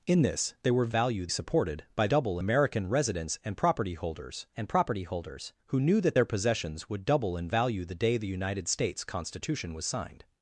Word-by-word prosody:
In 175 -3 +6
this - - +1
they 125 - +4
were 120 -2 +2
value 115 -4 +1
supported - - 0
by - - +3
double 105 -12 +2
American 110 0 +2
residents 105 - 0
and 105 -3 -5
property 115 - +1
holders 80 -1 -8
and - - -5
property 95 - +1
holders, 85 -1 -8
who 135 - +1
knew 185 +11 +5
that 160 -7 +3
their 125 -2 +7
possessions 105 -8 -1
would 100 -3 -6
double 105 -11 +2
in 85 0 -5
value 115 -2 +1
the 95 - -9
day 115 +7 +2
the 110 - -6
United 95 -1 -4
States - - 0
Constitution 90 - -5
was 80 - -6
signed. - - -5
110 Hz, 190 wpm, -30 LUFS, 90-125 Hz, -, their